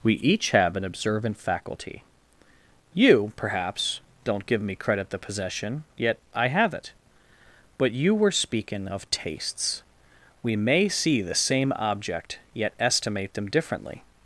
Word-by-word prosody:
"We 110 -1 +5
each 220 - +2
have - - +5
an 95 - -3
observant 105 +4 -3
faculty. - - -6 0.9
You, 105 +1 +7
perhaps, - - -2 0.2
don't 100 -1 -3
give 115 -2 +1
me 100 -2 -5
credit 100 -2 -2
the 100 - -4
possession; 105 +8 -6
yet 115 -1 +1 0.2
I - - +2
have - - +3
it." - - -10 0.9
"But 130 -4 +2
you 170 - +3
were 210 -2 +4
speaking 105 - -1
of 100 -1 -9
tastes: - - -2 0.6
we 115 -2 0
may 130 - +4
see 160 - +2
the 90 - -6
same 135 0 +3
object, 105 -1 -4
yet - - -2
estimate 95 -2 +1
them 105 -2 -6
differently?" 100 - -3
110 Hz, 145 wpm, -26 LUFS, 100-130 Hz, 0.9 s, You